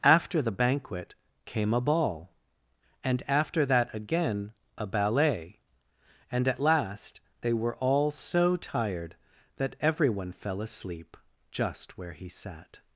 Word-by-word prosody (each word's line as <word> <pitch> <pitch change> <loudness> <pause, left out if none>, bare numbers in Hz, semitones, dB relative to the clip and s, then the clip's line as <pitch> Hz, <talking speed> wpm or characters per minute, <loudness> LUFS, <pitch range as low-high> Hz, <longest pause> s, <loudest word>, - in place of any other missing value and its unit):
After 165 +1 +7
the 115 -4 0
banquet 125 -5 -1 0.3
came 110 -1 0
a 120 - +3
ball, 120 - +1 0.7
and 125 -1 +1
after 150 +2 +3
that 125 -2 +3
again 110 -3 -1 0.2
a 105 - -4
ballet, 105 - +1 0.7
and 125 +1 +1
at 130 - +2
last 145 -9 +1 0.2
they 120 0 +1
were 115 +1 0
all 140 +3 +3
so 175 +5 +2
tired 95 - -3 0.4
that 135 0 -2
everyone 130 - +2
fell 100 +1 -5
asleep 90 -6 -6 0.3
just - - -3
where 90 -2 -9
he 90 +3 -12
sat. 85 -2 -10
120 Hz, 130 wpm, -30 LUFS, 100-145 Hz, 0.7 s, After